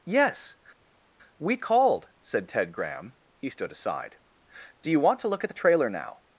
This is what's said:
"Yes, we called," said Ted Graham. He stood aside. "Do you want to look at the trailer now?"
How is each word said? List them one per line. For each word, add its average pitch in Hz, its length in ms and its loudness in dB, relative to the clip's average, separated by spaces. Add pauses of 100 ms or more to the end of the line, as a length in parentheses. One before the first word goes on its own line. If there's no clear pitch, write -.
"Yes, 254 480 0 (840)
we 175 200 -2
called," 226 500 2 (140)
said 101 260 -2
Ted 90 240 0
Graham. 82 460 -8 (180)
He 131 140 -8
stood - 200 -8
aside. 67 460 -6 (640)
"Do 156 100 -6
you 160 80 4
want 190 220 4
to 233 80 -4
look 196 160 -2
at 202 60 -6
the - 100 -12
trailer 165 320 4
now?" 85 300 -8 (200)